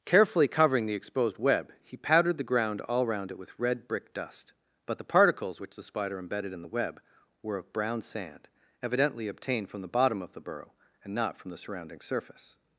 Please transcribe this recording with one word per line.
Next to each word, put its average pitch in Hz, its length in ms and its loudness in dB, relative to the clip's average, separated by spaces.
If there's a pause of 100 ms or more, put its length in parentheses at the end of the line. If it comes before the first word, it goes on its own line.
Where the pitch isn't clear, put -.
Carefully 180 420 6
covering 131 400 4
the 107 80 0
exposed 110 420 -2
web, 110 360 2 (100)
he - 120 -14
powdered 165 420 4
the 139 60 -6
ground 110 380 0
all 123 240 0
round 101 260 -2
it 92 60 -8
with 92 220 -14
red 120 280 0
brick - 260 -4
dust, - 380 -10 (340)
but 113 120 -2
the - 60 -14
particles 156 560 4
which 98 160 -10
the 101 80 -14
spider 98 340 -4
embedded 95 360 -4
in 85 100 -8
the 82 60 -12
web 92 340 -4 (400)
were 107 160 -4
of - 160 -10
brown 110 280 -2
sand, 85 460 -10 (340)
evidently 123 460 0
obtained 107 420 -4
from 101 120 -8
the 90 60 -8
bottom 123 340 2
of 90 100 -10
the - 80 -14
burrow 76 320 -10 (320)
and 101 100 -8
not 110 240 -2
from 92 140 -12
the 82 60 -12
surrounding 82 420 -12
surface. - 560 -8 (220)